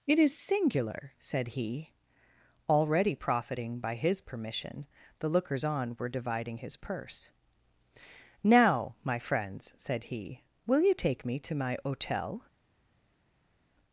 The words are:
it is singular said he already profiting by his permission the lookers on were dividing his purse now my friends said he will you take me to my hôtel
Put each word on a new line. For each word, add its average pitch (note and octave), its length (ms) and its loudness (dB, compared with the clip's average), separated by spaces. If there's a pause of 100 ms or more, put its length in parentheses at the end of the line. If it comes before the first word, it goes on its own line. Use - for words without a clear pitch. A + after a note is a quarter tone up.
it D4+ 100 6
is D#4 200 6
singular D3 800 0
said B2 300 -2
he B2 420 -4 (760)
already D#3 460 4
profiting A#2+ 640 -2
by A#2 160 -4
his E3 260 0
permission - 680 -8 (320)
the D#3 100 -2
lookers D#3 340 2
on C3+ 360 -2
were B2 100 -4
dividing A#2 480 -4
his - 200 -6
purse - 520 -8 (1120)
now G3+ 600 6
my B2 160 -2
friends G#2 580 -4
said A#2 280 -4
he A2+ 360 -10 (240)
will C4 160 4
you F#4+ 120 4
take D3 320 0
me B2+ 140 -2
to - 160 -4
my B2+ 300 -2
hôtel C3+ 560 -4 (1500)